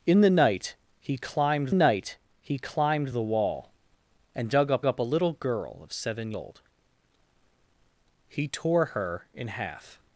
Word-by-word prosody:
In 180 +4 +7
the 200 - +9
night 150 - +4 0.2
he 140 - -4
climbed 145 +1 0
night 150 - +3 0.2
he 145 - -4
climbed 150 0 0
the 120 -2 -3
wall, 110 -1 -1 0.6
and 115 -3 -5
dug 140 0 +4
up 135 +1 +1
up 130 -2 +1
a - - 0
little 165 +6 +1
girl 125 -5 -5
of - - -20
seven 115 -1 -5
old. - - -11 1.7
He 145 +1 -4
tore 165 +3 +2
her 85 - -5
in - - -8
half. - - -9
140 Hz, 150 wpm, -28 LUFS, 115-155 Hz, 1.7 s, the